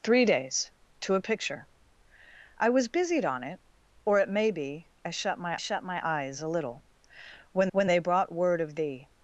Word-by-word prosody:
Three 240 +2 +6
days 130 - +2 0.3
to 195 - 0
a 190 - +3
picture. 220 +1 -3 0.9
I 220 - +4
was 255 0 +4
busied 345 0 +1
on 125 -1 -1
it, 140 +8 -10 0.5
or 205 -1 +5
it 195 0 +3
may 210 +2 +3
be 150 -3 -7 0.2
I - - -5
shut 185 +2 -2
my 170 -1 -4
shut 200 -3 -3
my 180 -1 -5
eyes 145 -3 -2
a 160 0 -5
little, 160 -9 -4 0.7
when 190 0 +3
when 195 0 +3
they 175 -1 +6
brought 180 +2 +2
word 175 0 +1
of 155 -2 -4
thee. 145 -4 -5
180 Hz, 190 wpm, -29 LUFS, 155-205 Hz, 0.9 s, Three